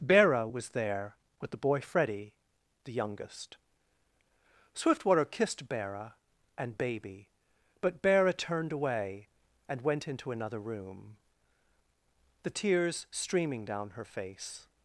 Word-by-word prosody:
Bera 185 - +8
was 120 0 -6
there 100 -4 -3 0.3
with - - -7
the - - -9
boy 140 -1 +2
Freddie 105 -2 0 0.5
the - - -10
youngest. 105 -1 -6 1.2
Swiftwater 195 - +5
kissed 190 - -2
Bera 105 0 -5 0.4
and 120 -5 -6
baby, 105 -5 -5 0.5
but 180 -2 +1
Bera 195 -1 +7
turned 165 -2 -2
away 110 -9 -2 0.4
and 125 - -5
went 150 +1 +1
into 135 -2 -6
another 115 -2 -5
room, 105 -1 -10 1.3
the - - -2
tears 175 -4 +1
streaming 150 - -1
down 105 -1 -6
her - - -10
face. 95 0 -9
120 Hz, 115 wpm, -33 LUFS, 105-160 Hz, 1.3 s, Bera